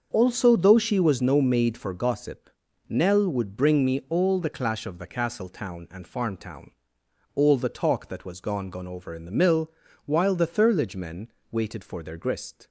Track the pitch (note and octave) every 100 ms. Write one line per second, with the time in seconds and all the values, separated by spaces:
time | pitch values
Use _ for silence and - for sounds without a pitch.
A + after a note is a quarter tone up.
0 | _ G#3+ B3 A#3+ A#3+ A3+ F#3+ A3+ - G3
1 | E3 C3 B2 D3 C3 B2 A#2+ A2+ G2+ F#2
2 | B2 A2 - - _ _ _ _ _ A#2
3 | F3+ G3+ G3 B2+ G#2 G#2 D3+ D3+ C3 C3
4 | - E3+ F#3+ F#3+ E3 - A#2+ A2 G#2+ F2
5 | F2+ B2 A#2+ - F#2 - G2 E2+ E2+ F#2+
6 | F2+ B2 A#2+ G2 F#2+ D2 - _ _ _
7 | _ _ _ - D3 C3+ B2 - D#3+ B2+
8 | - F#2 F#2 F2+ - G2+ F#2+ F#2 F2+ F2+
9 | F2 E2 E2+ A2 F3+ D#3+ D#3+ _ _ _
10 | - D#3 G3 F3+ E3+ - A3+ G3 A#2+ F#2+
11 | E2+ F2 A2 _ _ A2+ A2 G#2+ - F2
12 | D#2+ E2+ - G2+ - _ -